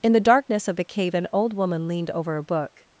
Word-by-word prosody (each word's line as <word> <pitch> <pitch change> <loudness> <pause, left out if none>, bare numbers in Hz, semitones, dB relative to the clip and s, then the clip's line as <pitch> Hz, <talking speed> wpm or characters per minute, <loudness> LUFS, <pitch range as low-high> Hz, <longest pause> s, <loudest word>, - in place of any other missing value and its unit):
In 230 0 +5
the 225 - +7
darkness 230 -2 +4
of 190 -3 -2
the 180 - 0
cave 180 0 -3
an 175 -1 -1
old 215 +3 +1
woman 180 -5 -2
leaned 170 -1 -4
over 165 -1 -4
a 150 - -5
book. 155 -3 -5
180 Hz, 260 wpm, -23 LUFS, 170-210 Hz, -, the